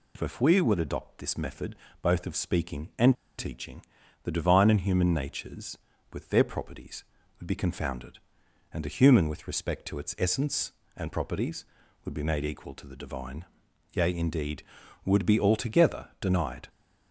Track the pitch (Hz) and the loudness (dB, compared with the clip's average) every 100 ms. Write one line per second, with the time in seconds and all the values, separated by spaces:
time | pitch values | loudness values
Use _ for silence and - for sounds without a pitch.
0 | _ - 80 - 135 190 147 90 80 71 | _ -6 -6 0 2 4 4 0 0 -4
1 | - - 80 - 71 - 98 - - - | -6 -12 -8 -6 -6 -6 -10 -10 -20 -4
2 | 87 90 85 - - 87 87 73 78 - | 0 0 -2 -8 -2 -2 -2 -8 -10 2
3 | 123 127 _ - 73 65 - 67 _ _ | 2 2 _ -10 -10 -10 -14 -14 _ _
4 | _ _ - 82 80 92 104 107 92 92 | _ _ -4 -2 4 6 6 4 2 2
5 | 90 80 69 - - 73 - - _ _ | 4 2 -2 -8 -12 -12 -14 -16 _ _
6 | _ 78 - 104 131 - - - 64 - | _ -12 0 0 2 -2 -8 -16 -14 -18
7 | _ _ _ _ 87 98 90 - 73 64 | _ _ _ _ -6 -2 -2 -2 -4 -4
8 | - - _ _ _ _ _ 85 76 - | -12 -20 _ _ _ _ _ -8 -8 6
9 | 135 117 78 76 - - - 76 - 73 | 8 8 4 -4 -6 -6 -6 -6 -6 -8
10 | - - 95 - 143 - - _ _ - | -8 -4 -2 -2 -2 -4 -8 _ _ -10
11 | 80 - 78 87 131 165 - _ _ _ | -6 -4 -4 -4 -4 -8 -18 _ _ _
12 | - 71 76 76 73 65 71 69 69 67 | -10 -4 -2 -2 -2 -8 -14 -16 -16 -14
13 | 69 67 65 73 - _ _ _ _ 95 | -10 -10 -8 -12 -14 _ _ _ _ 0
14 | 87 87 82 80 73 78 - - - - | 0 2 -2 0 -4 -6 -12 -20 -20 -8
15 | - 98 95 107 101 110 113 165 165 - | 2 2 4 4 4 2 0 4 2 2
16 | - _ 95 90 69 - - _ _ _ | -12 _ 0 2 0 -6 -16 _ _ _
17 | _ | _